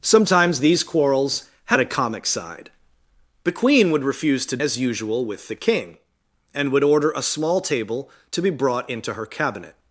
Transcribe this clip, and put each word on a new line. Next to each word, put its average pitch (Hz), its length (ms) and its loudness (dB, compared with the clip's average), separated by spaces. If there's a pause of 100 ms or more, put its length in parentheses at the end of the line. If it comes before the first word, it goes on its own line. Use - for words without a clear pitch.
Sometimes 175 580 4
these 160 240 4
quarrels 139 600 0 (200)
had 147 140 2
a 123 60 2
comic 117 400 -4
side. - 460 -8 (720)
The 175 80 0
Queen 226 400 4
would 151 120 0
refuse 135 440 0
to 131 100 -4
as 135 200 -2
usual 117 460 -2
with 104 240 -10
the 110 80 -8
King, 135 420 -2 (560)
and 143 180 -2
would 139 120 4
order 147 280 4
a 135 100 -6
small 160 380 -2
table 123 500 -4 (220)
to 170 100 -4
be 190 80 2
brought 127 400 -2
into 113 240 -8
her 110 120 -8
cabinet. 101 500 -6 (140)